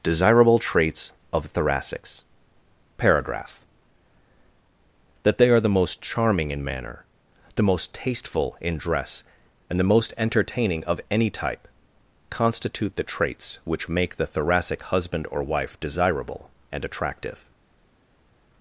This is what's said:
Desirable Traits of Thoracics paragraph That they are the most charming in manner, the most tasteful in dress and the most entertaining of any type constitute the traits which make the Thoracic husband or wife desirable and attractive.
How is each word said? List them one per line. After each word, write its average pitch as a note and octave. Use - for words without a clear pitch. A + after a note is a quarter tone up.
Desirable A2+
Traits -
of D#2+
Thoracics -
paragraph C#2
That G#2
they B2
are A#2+
the G#2+
most F#2
charming G#2
in C#2+
manner, B1+
the -
most F#2+
tasteful D#2+
in E2+
dress D2
and F2+
the F#2
most A2+
entertaining G#2+
of F2
any G#2+
type -
constitute -
the E2
traits -
which -
make F2
the D#2
Thoracic D#2+
husband F2
or D2
wife C#2+
desirable D#2
and C#2+
attractive. -